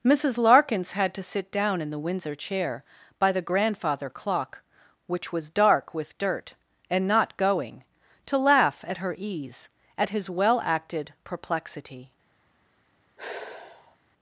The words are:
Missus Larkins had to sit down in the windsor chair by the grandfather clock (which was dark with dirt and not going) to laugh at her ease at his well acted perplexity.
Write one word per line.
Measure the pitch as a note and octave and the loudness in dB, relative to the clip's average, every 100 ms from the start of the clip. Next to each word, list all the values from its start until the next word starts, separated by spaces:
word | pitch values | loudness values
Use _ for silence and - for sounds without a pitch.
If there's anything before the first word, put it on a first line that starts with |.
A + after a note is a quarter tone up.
Missus | A#3+ C#4 C#4+ | 4 4 2
Larkins | A#3+ A3+ B3+ C#4+ G3+ F3+ | 2 8 8 8 -4 -4
had | G3 F#3+ | -2 -2
to | G3 | -2
sit | F#3 G3+ F#3+ | -6 -6 -4
down | G3+ G#3 F#3 | -2 0 0
in | D3+ | -4
the | D3+ | -4
windsor | D#3 F#3 D#3 | -4 -4 -6
chair | D3 - F#3+ D#3+ A#2+ _ - - _ | -8 -6 -4 -2 -4 _ -20 -20 _
by | F#3+ | 2
the | F#3 | 2
grandfather | E3+ F#3 A3 G#3 E3 C#3 C3+ | 0 0 0 0 -2 -2 -6
clock | - G3+ F3 B2+ - _ _ _ _ | -6 -4 -2 -4 -12 _ _ _ _
(which | - F3+ - | -6 -6 -4
was | E3+ D#3 | -6 -4
dark | G3+ G#3 D#3 - | 2 4 4 0
with | D#3+ - - | -8 -8 -4
dirt | G3+ D3+ - - _ _ _ | -4 -4 -8 -20 _ _ _
and | F#3+ F#3+ | -2 2
not | A3 - - | 2 0 0
going) | F#3+ F#3+ A#2+ C3+ _ _ _ _ | 0 0 -4 -12 _ _ _ _
to | - C4+ | -4 0
laugh | C4+ C#4 G#3 - E3 | 4 6 4 0 -10
at | F3 | -6
her | F#3 | -6
ease | F3 G#3 F3 C3+ A#2+ - _ _ - | -6 -6 -6 -8 -14 -20 _ _ -4
at | G3+ | -2
his | G#3 F#3+ | -2 -4
well | F3 G3+ A#3+ | 0 2 2
acted | - D#3+ - D#3+ D3 _ | 0 -2 -2 -6 -6 _
perplexity. | - F3+ - E3 - D3+ - B2+ C3 _ _ _ _ _ _ _ _ _ _ - - - - - - - _ _ _ _ | -12 -10 -4 -4 -4 -14 -14 -16 -18 _ _ _ _ _ _ _ _ _ _ -18 -14 -12 -14 -16 -20 -20 _ _ _ _